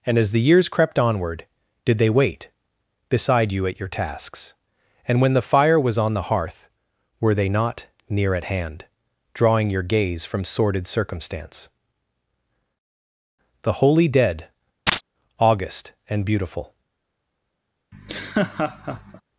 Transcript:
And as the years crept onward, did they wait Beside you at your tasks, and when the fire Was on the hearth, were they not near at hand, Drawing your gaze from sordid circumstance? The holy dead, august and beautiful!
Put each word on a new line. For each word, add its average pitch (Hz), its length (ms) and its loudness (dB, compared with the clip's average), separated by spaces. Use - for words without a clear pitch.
And 117 120 2
as 107 140 2
the 117 100 2
years 170 280 4
crept - 280 0
onward, 98 480 -2
did 117 120 2
they 110 120 4
wait 113 400 0
Beside 117 420 2
you 95 160 -2
at 92 120 -6
your 98 100 -8
tasks, - 640 -6
and 123 160 2
when 131 120 2
the 127 80 4
fire 151 380 4
Was 123 180 0
on 110 160 0
the 98 100 -2
hearth, - 460 -4
were 110 160 2
they 98 140 0
not 110 380 -4
near 101 240 0
at 90 120 -4
hand, 82 400 -6
Drawing 110 360 2
your 95 140 -2
gaze 90 420 0
from 98 180 -4
sordid 98 440 -2
circumstance? - 840 -6
The 107 100 0
holy 160 340 4
dead, 113 400 0
august 113 540 0
and 104 140 -2
beautiful! 92 520 -4